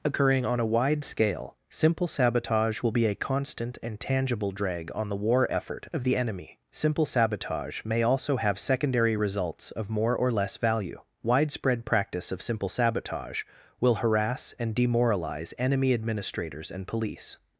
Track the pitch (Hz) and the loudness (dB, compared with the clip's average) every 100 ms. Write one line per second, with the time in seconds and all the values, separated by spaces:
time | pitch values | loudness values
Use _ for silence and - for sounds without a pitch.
0 | 147 - 135 135 117 120 113 113 135 151 | -2 2 4 4 2 2 2 2 2 0
1 | 135 - 110 78 62 _ _ - 156 170 | -2 2 2 0 -8 _ _ 2 4 4
2 | 175 - 123 117 - 110 110 107 117 117 | -2 2 4 4 2 2 2 2 2 4
3 | 113 101 - 135 139 - 120 - 120 107 | 2 0 -2 -2 -2 -4 -6 -6 -8 -8
4 | - 135 131 110 101 95 98 87 82 98 | -2 0 0 0 -2 0 -2 -2 -4 -4
5 | 104 101 104 127 131 87 - 65 - 143 | -2 -2 2 2 2 0 -4 -10 -6 -4
6 | 123 117 120 95 78 - _ - 151 151 | 0 0 -2 -4 -10 -20 _ -2 0 2
7 | 156 123 113 107 - 80 71 - 113 117 | 0 2 2 0 -4 -4 -4 -8 -2 0
8 | 117 135 - 135 107 98 - 131 139 123 | 2 2 0 0 0 -2 -2 0 2 2
9 | 113 107 104 98 90 - - - 101 107 | 2 2 0 0 -4 -6 -10 -8 -2 0
10 | 110 120 127 110 98 - 113 110 92 - | 0 2 0 0 -2 0 0 0 -2 -8
11 | _ _ 110 127 151 - 135 120 - 110 | _ _ 2 2 2 0 0 0 2 0
12 | 98 90 - 92 - 110 95 - 117 113 | 2 -6 -4 -6 -4 -2 -2 2 2 0
13 | - 73 64 65 - - - _ 123 107 | -4 -6 -6 -8 -10 -20 -20 _ 2 4
14 | 117 107 107 127 - - 117 110 123 117 | 2 2 0 -4 -8 -4 -2 0 2 2
15 | 120 101 78 76 85 - 131 135 135 120 | 2 2 -2 -4 -8 -2 0 2 2 2
16 | 110 107 - - 82 76 - 95 92 113 | 0 -2 -4 -6 -6 -6 -8 -8 -4 -4
17 | 110 71 - - _ | -4 -6 -10 -12 _